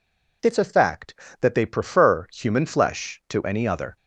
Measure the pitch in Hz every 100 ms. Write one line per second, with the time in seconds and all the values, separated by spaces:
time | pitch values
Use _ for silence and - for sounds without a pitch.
0 | _ _ _ _ 233 226 190 180 101 80
1 | - - - - 127 120 110 - - 185
2 | 139 82 87 - 113 113 160 143 95 -
3 | - - _ 110 - 104 117 90 65 -